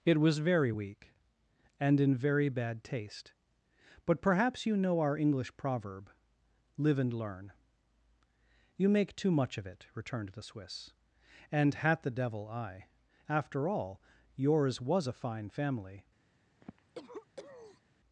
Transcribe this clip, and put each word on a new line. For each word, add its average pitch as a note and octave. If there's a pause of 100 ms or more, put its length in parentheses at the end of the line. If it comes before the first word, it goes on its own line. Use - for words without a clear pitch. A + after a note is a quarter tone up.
It E3
was D3+
very D3+
weak, G#2 (640)
and C#3+
in C#3
very C#3+
bad A#2
taste; - (720)
but E3+
perhaps G3
you G#3+
know F3+
our D3
English D3
proverb," G#2 (680)
Live C#3+
and B2+
Learn."'' G2+ (1300)
You F#3
make G#3
too G3
much D3
of G2
it,' F2+
returned A2
the G2+
Swiss.' - (580)
And D3
hat D#3+
the C3
devil A2+
I G#2+ (420)
After D3+
all, A2+ (360)
yours C#3
was D3
a B2+
fine A2
family.' G#2 (2000)